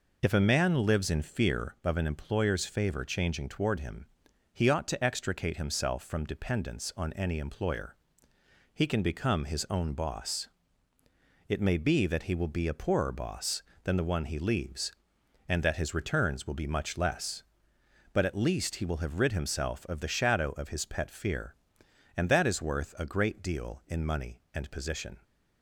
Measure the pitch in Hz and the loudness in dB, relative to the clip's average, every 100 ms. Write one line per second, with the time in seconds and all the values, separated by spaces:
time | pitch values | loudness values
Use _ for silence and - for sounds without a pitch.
0 | _ _ 101 101 101 135 180 156 104 107 | _ _ 4 6 6 6 6 4 4 4
1 | 98 80 - - 107 60 58 - 87 82 | 4 0 0 2 2 2 -4 -4 -2 0
2 | 80 73 - 107 107 95 - - 104 73 | 0 -2 -2 0 2 0 -2 -2 0 -2
3 | - - 87 78 69 - 104 92 65 53 | -4 0 0 0 -6 -2 0 0 -4 -10
4 | 69 _ _ _ _ - 120 147 - - | -14 _ _ _ _ 4 4 4 0 0
5 | 123 - - 92 85 78 73 - 67 64 | 0 0 -4 -2 -2 -2 -4 0 0 -2
6 | - 85 78 67 - 120 67 57 - - | -4 -4 -4 -6 -2 -2 -2 -6 -8 -4
7 | 80 - 92 80 71 - 95 62 50 - | -6 -2 -2 -2 -4 -2 -2 -2 -8 -18
8 | _ _ _ _ _ _ _ - 151 117 | _ _ _ _ _ _ _ -2 2 4
9 | 87 80 127 90 69 78 - 95 82 71 | 2 0 0 0 0 -4 -2 0 0 -2
10 | 80 55 - - - _ _ _ _ _ | -4 -4 -6 -6 -8 _ _ _ _ _
11 | _ _ _ _ _ 98 98 87 101 165 | _ _ _ _ _ 2 4 4 4 4
12 | 90 82 - 87 85 87 82 76 - 185 | 4 0 0 -2 0 0 -2 -2 0 0
13 | 69 64 58 52 - - _ - - 92 | 0 -4 -8 -6 -6 -6 _ -6 0 0
14 | 82 87 73 78 87 107 64 - - - | 2 0 0 -2 0 0 -2 -6 -8 -8
15 | _ _ _ _ - 87 80 80 80 82 | _ _ _ _ -2 2 2 0 -2 -2
16 | - 156 95 69 - 71 73 76 - - | 0 0 2 -2 -4 -4 -2 -2 -4 -2
17 | 85 - - - _ _ _ _ _ _ | -2 -2 -8 -10 _ _ _ _ _ _
18 | _ 104 92 98 131 185 - - 87 78 | _ 2 2 2 0 0 -2 -4 -2 -2
19 | 78 80 139 90 71 - 65 60 - 82 | -2 0 2 2 -2 -2 -2 -4 -8 -6
20 | 78 - 120 107 73 73 71 78 - - | -4 0 2 2 0 -4 -8 -6 -6 -4
21 | 76 - 104 67 55 _ _ _ _ _ | -6 -4 -4 -4 -6 _ _ _ _ _
22 | _ - 90 151 151 92 78 71 71 - | _ -2 4 4 4 0 -2 -2 -4 -6
23 | 76 98 107 - 92 76 58 58 _ 82 | -4 0 0 -2 -4 -4 -6 -10 _ -2
24 | 78 76 60 60 _ 80 69 - 71 - | 0 -2 -4 -12 _ -8 -6 -8 -6 -6
25 | - 50 _ _ _ _ | -8 -14 _ _ _ _